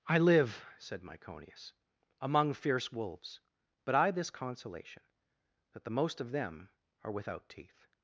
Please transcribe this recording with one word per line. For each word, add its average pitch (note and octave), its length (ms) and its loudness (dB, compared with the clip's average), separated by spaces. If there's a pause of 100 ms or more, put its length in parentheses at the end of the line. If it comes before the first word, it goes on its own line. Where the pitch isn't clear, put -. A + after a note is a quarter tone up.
"I E3 100 4
live," D#3+ 480 6 (120)
said - 260 -10
Myconius, D#2+ 680 -14 (460)
"among D3 340 2
fierce C3 380 0
wolves; A2 480 -8 (460)
but C3 100 0
I E3 160 4
this F3 180 -4
consolation, - 760 -10 (720)
that - 100 -16
the A2 60 -10
most C#3+ 300 0
of A#2+ 120 -6
them F#2+ 380 -6 (340)
are G#2+ 80 -6
without G2+ 360 -8
teeth. - 380 -20 (180)